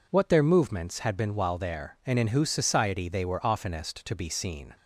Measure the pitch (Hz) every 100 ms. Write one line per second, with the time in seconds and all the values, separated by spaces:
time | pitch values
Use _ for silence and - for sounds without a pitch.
0 | _ 185 190 160 147 180 143 95 90 -
1 | 117 95 107 104 90 87 90 78 71 -
2 | - 123 113 131 156 - - 147 107 92
3 | 87 95 90 90 117 107 101 80 - -
4 | - 85 82 - 98 76 64 -